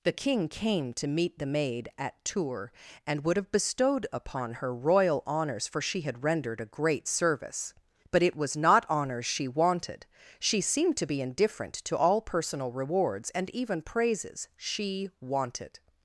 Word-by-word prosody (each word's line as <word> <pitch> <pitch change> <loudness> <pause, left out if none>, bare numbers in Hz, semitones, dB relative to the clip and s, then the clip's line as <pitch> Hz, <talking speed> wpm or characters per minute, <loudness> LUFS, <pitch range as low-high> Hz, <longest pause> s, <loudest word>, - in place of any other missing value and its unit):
The 175 - +4
King 240 - 0
came 160 - -1
to 150 - -3
meet 165 +4 0
the 145 - -5
Maid 135 -5 -2
at - - -7
Tours, - - -3 0.3
and 150 -1 -2
would 170 +3 +2
have 200 -1 -2
bestowed 255 +6 +2
upon 120 -4 -6
her 130 0 -4
royal 175 +9 +4
honors, 155 -3 -1
for 155 - -4
she 185 +5 -1
had 130 -5 -6
rendered 150 -8 0
a 115 - -6
great 150 +4 -1
service. 165 -7 0 0.3
But 180 -1 +5
it 175 - +4
was 150 -1 -2
not 165 +9 +7
honors 135 -6 -1
she 145 - 0
wanted. 170 +6 +1 0.3
She 215 - +3
seemed 300 - +3
to 170 - +1
be 150 -4 -2
indifferent 135 +12 -1
to - - -1
all 195 +6 +5
personal 145 - -3
rewards, 135 - -1
and 185 +1 -3
even 220 -9 -3
praises. 230 +3 -1
She 195 -2 -3
wanted 130 -1 -4
160 Hz, 170 wpm, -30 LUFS, 135-190 Hz, 0.3 s, not